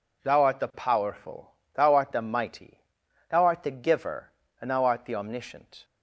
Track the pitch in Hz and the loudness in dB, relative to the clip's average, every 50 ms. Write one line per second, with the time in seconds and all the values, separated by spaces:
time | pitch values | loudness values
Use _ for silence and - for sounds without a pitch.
0 | _ _ _ _ _ 135 139 147 143 135 131 - 131 117 _ - - 127 120 110 | _ _ _ _ _ 2 4 4 4 4 2 0 -6 -6 _ -8 -2 0 0 0
1 | 101 104 101 - - - - - - _ _ _ _ _ _ - 143 151 147 143 | 0 -2 -6 -10 -16 -16 -16 -16 -18 _ _ _ _ _ _ 2 4 4 4 4
2 | 135 - - 120 113 110 113 120 117 98 - - - - _ _ _ _ _ _ | 2 0 -4 -6 -4 -2 -4 -4 -4 -4 -10 -20 -20 -20 _ _ _ _ _ _
3 | _ _ _ _ _ _ 165 170 180 175 170 170 - 147 135 127 120 160 160 139 | _ _ _ _ _ _ 0 2 2 2 0 -2 -6 -8 -8 -4 0 0 0 2
4 | - 87 73 64 - _ _ _ _ _ _ _ 117 127 131 131 131 127 120 117 | 0 -8 -8 -8 -12 _ _ _ _ _ _ _ -6 -4 -2 2 2 2 0 0
5 | - - 117 104 101 107 117 123 113 - - - - _ - - - _ _ _ | -4 -8 -8 -6 -6 -8 -10 -10 -12 -14 -18 -20 -20 _ -20 -20 -20 _ _ _